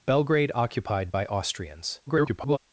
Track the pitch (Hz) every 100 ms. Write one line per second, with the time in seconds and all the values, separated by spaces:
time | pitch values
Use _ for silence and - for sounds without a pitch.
0 | - 139 147 156 143 120 120 - - 101
1 | 92 98 101 101 90 - 82 76 - -
2 | - 151 147 107 139 143 _